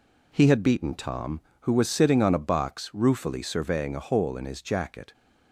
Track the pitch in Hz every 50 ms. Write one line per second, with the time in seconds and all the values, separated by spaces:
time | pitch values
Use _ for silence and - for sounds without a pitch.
0 | _ _ _ _ _ _ _ - 147 139 143 113 92 127 123 - - 73 65 -
1 | - - 62 64 60 67 78 80 _ _ _ _ - - 117 123 117 - - -
2 | 160 143 143 123 110 98 87 80 76 76 87 78 69 69 _ - - - - 104
3 | 113 131 131 - - 78 65 64 - - - 85 78 90 87 78 73 71 69 71
4 | - - 131 110 87 69 64 64 65 67 67 - _ - 107 95 80 - - 57
5 | - - - _ _ _ _ _ _ _